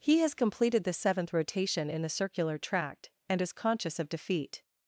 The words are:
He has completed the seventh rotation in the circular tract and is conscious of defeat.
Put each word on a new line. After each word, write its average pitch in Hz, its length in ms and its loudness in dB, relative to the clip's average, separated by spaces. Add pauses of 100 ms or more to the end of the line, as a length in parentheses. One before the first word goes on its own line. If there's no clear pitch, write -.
He 302 140 6
has 320 160 4
completed 233 500 2
the 180 100 0
seventh 180 380 0
rotation 165 600 -2
in 160 100 -2
the 160 80 -2
circular 165 480 -2
tract - 540 -4 (180)
and 185 120 0
is 180 120 -2
conscious 226 460 -2
of 156 100 -4
defeat. - 540 -4 (240)